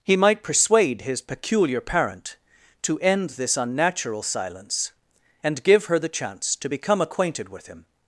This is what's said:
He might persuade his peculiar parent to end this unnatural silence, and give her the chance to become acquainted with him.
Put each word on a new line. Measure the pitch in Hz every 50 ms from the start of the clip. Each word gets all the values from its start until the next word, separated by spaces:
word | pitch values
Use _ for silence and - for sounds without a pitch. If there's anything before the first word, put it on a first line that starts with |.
| _
He | - 190
might | 185 190 208 214 214 -
persuade | - 143 - - - 214 226 196 139 120 101
his | - 131 131 -
peculiar | - - 135 - - - 226 214 185 139 127 120
parent | - - - 175 147 104 95 92 _ - - _ _ _ _ _ _ _ _ _ -
to | - 156 151
end | 170 185 190 196 190 170
this | - 127 127 120 -
unnatural | 135 123 120 123 139 160 180 175 - - 131 110 107 101
silence, | - - 110 92 92 87 92 101 - - - - - _ _ _ _ _ _ _ _ _ _
and | - 151 156 151
give | _ 190 202 214 202
her | - 170 160
the | 147 160
chance | - - 135 101 98 - - - -
to | _ -
become | 135 143 131 - 190 208 190
acquainted | 160 - - - 185 170 143 - 104 92
with | 98 90 -
him. | - 90 80 80 _ _ _ _